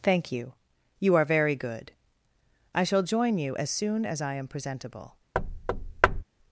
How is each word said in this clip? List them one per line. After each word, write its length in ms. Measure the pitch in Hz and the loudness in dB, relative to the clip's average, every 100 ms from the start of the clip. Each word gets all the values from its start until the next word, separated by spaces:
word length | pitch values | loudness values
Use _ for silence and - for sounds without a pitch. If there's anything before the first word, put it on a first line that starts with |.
"Thank 280 | - 180 - | 4 2 0
you. 220 | 123 123 _ _ _ _ _ | -8 -8 _ _ _ _ _
You 140 | 196 | 4
are 120 | 175 | 6
very 300 | 151 160 151 | 6 4 4
good. 360 | 139 123 113 - _ _ _ _ _ _ _ _ | 0 -4 -8 -14 _ _ _ _ _ _ _ _
I 100 | 165 | 0
shall 200 | 185 196 | 2 2
join 340 | 180 220 240 202 | 2 2 2 0
you 180 | 139 - | -2 -2
as 120 | 143 | -4
soon 340 | - 208 220 | -2 -2 -2
as 160 | 226 147 | -2 -4
I 140 | 143 | -4
am 140 | 139 135 | -6 -6
presentable." 680 | 147 135 127 120 101 76 _ _ - - - - - - - - - - _ _ | -8 -8 -8 -10 -14 -18 _ _ -4 -4 -8 -6 -6 -8 0 0 0 -6 _ _